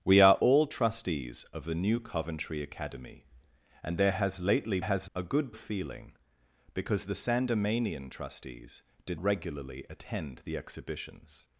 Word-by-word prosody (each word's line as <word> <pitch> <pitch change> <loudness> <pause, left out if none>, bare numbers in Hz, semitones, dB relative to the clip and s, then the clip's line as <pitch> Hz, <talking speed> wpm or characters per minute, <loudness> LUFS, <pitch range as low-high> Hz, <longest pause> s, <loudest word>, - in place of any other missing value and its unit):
We 95 +1 +9
are 95 0 +12
all 145 +4 +7
trustees 110 - -1
of - - -8
the 80 0 -2
New 105 +7 +2
Coventry 80 -8 -4
Academy; 70 -3 -10 0.6
and 85 +3 -4
there 100 -1 +5
has 95 -1 0
lately 100 +1 +2
has 95 -2 0
"a 90 - -2
good 130 - -1
of 110 - -15
feeling" 105 -4 -6 0.6
because - - -1
the - - -2
Sandemanian 115 - +1
trustees - - -9 0.2
did 90 -3 -5
regularly 70 -9 -2
attend 70 -5 -7
the - - -4
exhibitions. - - -9
95 Hz, 140 wpm, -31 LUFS, 80-110 Hz, 0.6 s, are